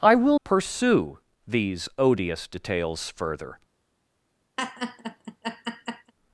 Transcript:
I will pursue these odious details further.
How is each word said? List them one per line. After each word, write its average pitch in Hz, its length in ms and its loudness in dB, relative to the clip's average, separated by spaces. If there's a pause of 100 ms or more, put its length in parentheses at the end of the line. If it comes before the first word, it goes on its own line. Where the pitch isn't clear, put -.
I 220 120 8
will 285 300 4
pursue 190 720 0 (300)
these 101 500 -2
odious 95 480 2
details 85 720 -6
further. 73 440 -8 (2750)